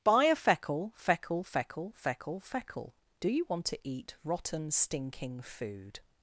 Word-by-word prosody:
Buy 225 +5 +9
a 320 +1 +8
Feckle, 170 - +3
Feckle, 170 -1 +1
Feckle, 180 0 -3
Feckle, 150 - -4
Feckle. 255 +6 -7 0.3
Do 175 - 0
you 300 - +2
want 170 -1 -2
to - - 0
eat 130 -1 -7
rotten, 160 -1 -3
stinking 135 -4 +1
food? 100 -4 -10
165 Hz, 145 wpm, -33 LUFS, 135-190 Hz, 0.3 s, Buy